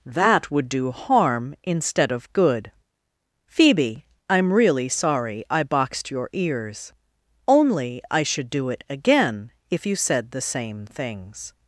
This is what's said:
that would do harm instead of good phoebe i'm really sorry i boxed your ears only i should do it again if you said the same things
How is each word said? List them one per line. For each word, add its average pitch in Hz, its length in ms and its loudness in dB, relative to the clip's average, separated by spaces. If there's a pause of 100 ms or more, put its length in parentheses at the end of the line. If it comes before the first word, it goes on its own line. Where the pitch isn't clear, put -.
that 175 440 2
would 143 180 0
do 127 240 -2
harm 135 720 0
instead 160 480 0
of 123 220 -6
good 131 380 2 (760)
phoebe 151 580 4 (240)
i'm 185 240 2
really 156 360 2
sorry 120 600 -2
i 156 140 0
boxed 139 460 -2
your 127 240 -6
ears 123 600 -6 (540)
only 196 600 2
i 156 140 0
should 139 260 -4
do 135 200 -2
it 120 200 -6
again 139 640 0 (200)
if 175 140 -4
you 202 100 -2
said 123 360 -2
the 131 120 -6
same 107 420 -6
things 104 680 -12 (140)